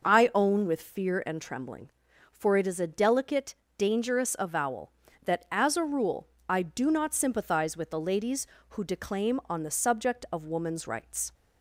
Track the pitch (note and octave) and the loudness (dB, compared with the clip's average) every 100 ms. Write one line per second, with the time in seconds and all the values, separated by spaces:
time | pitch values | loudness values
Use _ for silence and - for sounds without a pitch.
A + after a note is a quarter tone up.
0 | F3 A3 B3 G#3 G3+ G3+ G3 E3 - - | 6 6 8 6 4 4 2 -2 -4 -4
1 | F#3 F#3 - D#3+ - B2+ B2+ - - _ | -2 -2 -4 -8 -8 -10 -10 -12 -16 _
2 | _ _ _ _ G#3 G3 F#3+ F3+ E3+ - | _ _ _ _ 2 2 2 -2 -6 2
3 | G#3 B3+ C4 C#4+ - - _ - G3+ A3 | 4 4 2 -4 -4 -20 _ -2 0 2
4 | A#3 B3 B3 - F#3+ D#3+ C#3+ A2+ D2 _ | 0 -2 -2 -4 -2 -2 -2 -4 -12 _
5 | _ _ - F3 _ F#3+ C4+ E4+ D#4+ C#4+ | _ _ -2 -2 _ 0 2 2 -2 0
6 | G3+ - - _ - F#3 E3+ - C4+ D#4 | 0 -2 -8 _ -2 0 0 -2 0 2
7 | D4+ - C4+ A3+ - D#3+ D#3+ E3 D#3 D#3+ | 0 0 0 -2 0 0 0 -4 -6 -4
8 | E3 G3 A#3 C4+ - - _ - F#3+ F3+ | 0 -2 -2 -4 -6 -16 _ -8 -4 -6
9 | - G3 G#3+ C4 - E3+ D3+ - B3 A3+ | -4 -2 0 -2 -4 -6 -4 -2 0 2
10 | B3 B3 - E3 D#3 E3 E3 E3 C#3+ A2+ | 0 -4 -6 -8 -4 -4 -2 -4 -6 -8
11 | - - - _ _ _ | -8 -8 -8 _ _ _